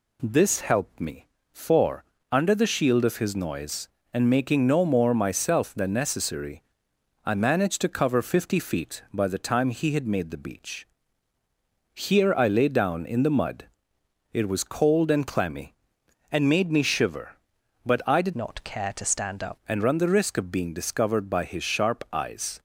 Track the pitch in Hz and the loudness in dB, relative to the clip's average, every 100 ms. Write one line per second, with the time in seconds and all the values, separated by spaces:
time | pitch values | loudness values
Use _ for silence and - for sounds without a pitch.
0 | _ _ 117 123 196 - - 110 92 _ | _ _ 0 2 2 0 2 0 0 _
1 | 80 65 _ _ _ - - 160 87 69 | -8 -8 _ _ _ -20 2 4 4 -2
2 | _ _ _ 127 170 208 226 - 143 120 | _ _ _ 0 2 2 0 2 2 4
3 | 120 - 104 101 85 71 73 - - _ | 2 -2 -4 -2 -4 -6 -8 -10 -12 _
4 | _ 123 120 131 135 147 127 151 180 123 | _ 0 2 2 2 2 4 2 4 4
5 | 120 120 98 92 - 165 110 - 95 107 | 4 2 0 0 0 0 0 -4 -2 0
6 | 147 98 - 73 73 73 _ _ _ _ | -2 -4 -4 -6 -8 -12 _ _ _ _
7 | _ _ - 101 117 170 196 - 185 - | _ _ -4 0 2 2 0 0 -4 0
8 | 135 123 - 180 - 185 - 85 76 - | 2 2 2 0 2 -2 0 -4 -4 -12
9 | - 101 98 92 - 120 131 113 160 147 | -10 -2 -2 -2 0 0 0 -2 -2 -2
10 | 123 98 82 78 69 - - - - _ | -2 -2 -4 -8 -12 -14 -14 -14 -16 _
11 | _ _ _ _ _ _ _ _ _ - | _ _ _ _ _ _ _ _ _ -14
12 | - 196 196 156 117 104 143 131 98 82 | 2 4 4 4 4 4 4 2 0 -2
13 | 82 120 147 139 78 62 - _ _ _ | -2 0 2 2 0 -6 -18 _ _ _
14 | _ _ _ 110 104 95 - - 151 156 | _ _ _ -4 -2 -2 -4 0 2 4
15 | 160 147 135 - 90 71 69 _ _ _ | 2 0 0 -2 -2 -4 -14 _ _ _
16 | _ _ _ 151 143 165 180 156 135 - | _ _ _ 0 2 2 2 0 0 0
17 | 110 73 - - _ _ _ _ - 123 | 0 -2 -14 -18 _ _ _ _ 0 0
18 | - 151 185 156 110 - - 113 98 - | 2 2 2 -4 -8 -10 -10 -6 -6 -6
19 | - - 101 98 95 - - 107 110 160 | -4 -4 -4 -6 -10 -10 -6 0 0 2
20 | 175 202 196 - 92 95 87 82 - - | 2 2 0 -4 -2 -4 -4 -6 -6 -2
21 | 107 110 98 92 82 85 - - 107 120 | 0 0 -2 -4 -2 -6 -4 -2 -2 -2
22 | - 80 64 55 - - | -6 -6 -6 -8 -10 -8